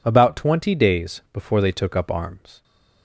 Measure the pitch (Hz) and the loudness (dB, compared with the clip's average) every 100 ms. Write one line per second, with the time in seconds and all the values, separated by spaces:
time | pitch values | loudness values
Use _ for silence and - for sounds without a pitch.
0 | 117 113 120 - 147 165 202 170 107 90 | 4 4 4 2 -2 -2 -2 2 2 2
1 | 87 - _ 101 - 107 98 - 95 92 | -4 -14 _ -14 -2 0 0 -2 -4 -4
2 | 87 85 85 - - - _ _ _ _ | -4 -6 -6 -14 -20 -20 _ _ _ _